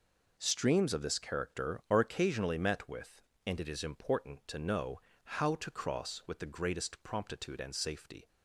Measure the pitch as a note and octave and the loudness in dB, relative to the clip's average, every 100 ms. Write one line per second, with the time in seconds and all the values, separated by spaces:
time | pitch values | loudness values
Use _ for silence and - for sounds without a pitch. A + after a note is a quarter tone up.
0 | _ _ _ _ - - B2 F3 F#3+ D#2+ | _ _ _ _ -2 2 6 6 4 2
1 | C#2+ - - C#2+ C2 - C2+ G2 _ G#2+ | 0 -2 -2 -4 -4 -4 -4 -4 _ 6
2 | A2+ - F#3 A#2+ F2+ E2 F#2+ G2+ - B1 | 6 2 2 4 2 2 2 0 -4 -10
3 | - - _ _ - F2 D2+ D2 D#2+ C#2+ | -10 -20 _ _ -4 -2 -2 -4 -6 -6
4 | - C3+ C#2+ C#2+ - D2 D#2+ F#2+ C2 C2+ | 0 0 -2 -14 -8 -4 0 0 -2 -6
5 | _ _ - - D3+ D#3+ - - - B1+ | _ _ -8 0 0 0 -4 -4 -2 -2
6 | - - - E2+ D#2+ C#2+ F2+ F2 - - | -4 -8 -8 -8 -8 -2 0 0 -4 -8
7 | - G#2+ - - - C2+ C2+ - - D2+ | -4 -4 -4 -8 -8 -6 -6 -2 -2 -4
8 | - G1+ - _ | -10 -16 -16 _